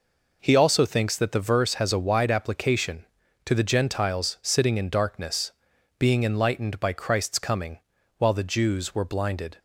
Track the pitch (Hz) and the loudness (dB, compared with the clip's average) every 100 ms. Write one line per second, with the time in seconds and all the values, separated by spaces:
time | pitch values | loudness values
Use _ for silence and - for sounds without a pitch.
0 | _ _ _ _ - 135 151 - 127 117 | _ _ _ _ 4 6 6 4 2 2
1 | 107 - 113 107 101 120 123 - 107 98 | 0 -2 -2 0 2 2 2 -2 -2 0
2 | 92 110 120 110 - 104 - 120 - 82 | 2 2 2 0 -2 -4 0 0 -2 -8
3 | - _ _ _ - 117 104 123 131 - | -16 _ _ _ -2 0 2 0 0 0
4 | 101 92 90 - - - 127 110 95 104 | -2 0 -4 -6 -2 0 2 0 0 0
5 | 104 - 82 - - _ _ _ _ _ | 0 -4 -6 -6 -6 _ _ _ _ _
6 | 127 123 113 107 113 127 110 95 98 90 | 2 2 0 2 0 0 -6 -2 -4 -4
7 | - 110 - - - 107 82 80 _ _ | -2 -2 -2 -6 -4 -4 -4 -12 _ _
8 | _ _ 113 104 92 117 110 98 90 107 | _ _ 0 0 -2 0 0 0 -4 -6
9 | 92 98 101 92 82 - | -4 -2 -2 -4 -8 -10